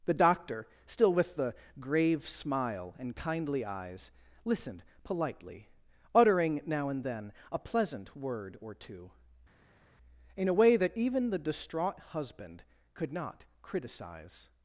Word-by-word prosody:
The 170 - +3
doctor, 170 -11 +4 0.2
still 220 -6 +5
with 175 0 +2
the 130 -6 -1 0.3
grave 160 +3 +2
smile 120 - -3
and 125 -2 -8
kindly 160 -5 -2
eyes, 90 -8 -9 0.3
listened - - -2 0.2
politely, - - -5 0.5
uttering 175 -10 +7
now 145 -3 -1
and 135 -1 -4
then 110 -5 -6 0.2
a - - -3
pleasant 205 - -2
word 120 -9 -7
or 110 -1 -11
two, 90 -2 -16 1.2
in 190 - -1
a 185 - +4
way 230 +5 +9
that 185 -3 +2
even 250 +1 +1
the 190 -4 -1
distraught 160 +4 -3
husband 120 - -10 0.3
could - - -6
not - - -8 0.2
criticize. 80 -7 -9
145 Hz, 130 wpm, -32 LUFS, 110-175 Hz, 1.2 s, way